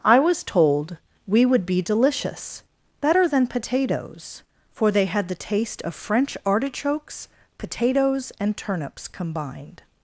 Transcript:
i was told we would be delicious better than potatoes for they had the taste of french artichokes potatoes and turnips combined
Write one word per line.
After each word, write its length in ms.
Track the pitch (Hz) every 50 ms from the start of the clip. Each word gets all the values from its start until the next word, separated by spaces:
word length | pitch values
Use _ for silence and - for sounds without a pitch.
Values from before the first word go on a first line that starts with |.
| -
i 160 | 208 233 262
was 240 | 294 339 349 - -
told 540 | - - 190 160 147 143 147 151 160 175 - _ _ _ _ _
we 180 | - 190 226 247
would 200 | 247 262 233 180
be 160 | 175 185 180
delicious 800 | 175 - 214 220 247 294 277 - - - - - - - - - _ _ _ _ _ _ _ _
better 260 | - 294 330 370 370
than 200 | 311 294 269 254
potatoes 920 | 247 - 240 - - 247 262 269 214 165 123 - - - 170 - - - - _ _ _ _ _ _ _
for 180 | - 220 214
they 140 | 185 208 190
had 220 | 175 175 208 190
the 80 | 175 180
taste 480 | - - - 220 202 226 - - -
of 120 | - 170 -
french 440 | - - - 208 240 277 - - - _
artichokes 840 | 202 196 220 262 277 - - - 285 294 302 _ - - - - _ _ _ _ _ _
potatoes 760 | - - 165 - - 233 254 262 269 269 269 269 269 254 - - _
and 160 | 202 208 208
turnips 520 | - - - 196 170 147 139 _ - -
combined 760 | - - - 180 165 156 160 147 135 131 - 139 156 175 - _ _ _ _